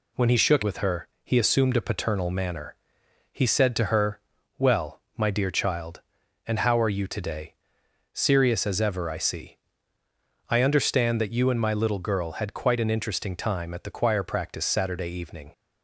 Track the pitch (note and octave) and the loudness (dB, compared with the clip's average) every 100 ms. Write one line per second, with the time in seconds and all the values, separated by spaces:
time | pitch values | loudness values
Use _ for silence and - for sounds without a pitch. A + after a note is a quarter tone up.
0 | _ - A#2+ A#2+ - D3 G#2 - G2 F2 | _ 0 4 4 4 4 2 0 -2 -2
1 | - _ _ A#2+ A2 - C3 A#2+ - - | -6 _ _ 2 2 2 2 2 0 -2
2 | - G2+ F2+ F#2 F#2 E2 D2 _ _ _ | 0 0 0 -2 -2 -4 -10 _ _ _
3 | _ _ _ - B2 - C3 A#2 G#2+ A2 | _ _ _ -2 0 4 2 2 0 2
4 | G#2 - _ _ _ _ C3 G2+ D#2 - | 0 -4 _ _ _ _ 2 2 -2 -10
5 | _ - G#2+ G2 F#2+ - G2+ F2 E2 E2 | _ -2 0 2 0 0 -2 -2 -6 -12
6 | _ _ _ _ - A2 A2+ A#2+ A2 G2+ | _ _ _ _ -4 0 2 2 2 0
7 | G2 - E2 D#2 D2+ _ _ _ _ _ | -4 -4 -6 -6 -10 _ _ _ _ _
8 | _ - - C#3 C3 G#2+ G#2 F#2 G#2+ F2+ | _ -4 2 4 4 2 0 0 0 0
9 | E2 D#2+ - E2+ C#2 _ _ _ _ _ | -4 -4 -6 -6 -12 _ _ _ _ _
10 | _ _ _ _ _ A#2+ C3 C#3+ - C3 | _ _ _ _ _ 2 4 2 2 0
11 | A#2 A#2 G#2+ A#2 B2+ A#2+ A2 G#2+ G#2+ G2+ | 2 0 0 0 2 2 0 2 0 0
12 | F2+ F#2+ E2+ - A2 - B2+ A#2+ A2 A2 | -2 -2 -2 -4 -6 0 0 2 0 0
13 | A2 - G2+ F#2 A2 F#2 E2+ E2+ - - | -2 -4 -4 -4 -2 -2 -4 -8 -10 -2
14 | A#2 G#2+ F#2 G2 E2+ - - - F#2+ F2 | 0 2 0 -4 -4 -6 -2 -2 -2 -2
15 | F2 F2 E2+ E2 C#2+ - _ _ | -4 -6 -8 -10 -14 -20 _ _